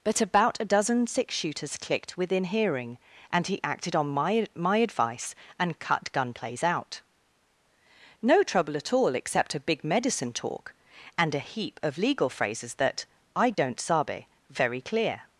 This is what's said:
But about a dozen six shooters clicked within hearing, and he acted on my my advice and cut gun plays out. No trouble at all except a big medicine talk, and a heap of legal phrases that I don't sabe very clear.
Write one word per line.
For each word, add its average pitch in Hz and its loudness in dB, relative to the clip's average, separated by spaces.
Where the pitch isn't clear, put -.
But 214 0
about 214 4
a 226 -2
dozen 226 4
six - -2
shooters 151 -6
clicked - -2
within 185 0
hearing, 160 -2
and 170 2
he 190 -2
acted 147 -4
on 147 2
my 170 0
my 180 2
advice 123 0
and 175 -2
cut - -2
gun 127 -2
plays 120 -8
out. 165 -2
No 320 6
trouble 151 0
at 147 -2
all 202 4
except - -2
a 147 -4
big 160 -2
medicine 165 0
talk, - -8
and 160 2
a 139 -4
heap - -8
of 147 -2
legal 196 2
phrases 113 -4
that - 0
I 240 4
don't 135 -2
sabe 143 0
very 127 0
clear. 202 -2